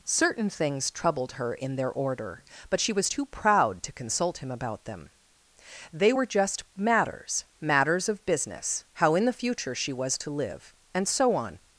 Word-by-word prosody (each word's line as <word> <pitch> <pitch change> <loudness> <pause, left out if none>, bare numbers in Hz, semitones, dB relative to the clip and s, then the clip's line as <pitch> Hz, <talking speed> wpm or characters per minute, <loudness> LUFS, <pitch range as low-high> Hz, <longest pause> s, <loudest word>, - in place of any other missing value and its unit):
Certain 280 -11 +2
things 140 -7 -1
troubled 130 -7 -1
her 120 -3 -4
in 135 0 -6
their 130 -1 -2
order, 135 -2 -5 0.3
but 190 - +1
she 225 - +2
was 200 -3 +2
too 285 - -1
proud 205 - +3
to 140 - -7
consult 150 +8 -2
him 130 -3 -9
about 125 - -7
them. - - -13 0.8
They 205 +8 +5
were 260 0 +2
just 195 -2 +1
matters 220 0 +1 0.2
matters 155 +5 +3
of 210 -2 -3
business, - - -1
how 165 -2 +4
in 195 +6 +3
the 250 - +3
future 240 - -3
she 140 - -2
was 130 0 -1
to 150 - -8
live, 145 0 -6 0.2
and 185 +2 0
so 255 +3 +4
on. - - -5
170 Hz, 180 wpm, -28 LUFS, 135-215 Hz, 0.8 s, They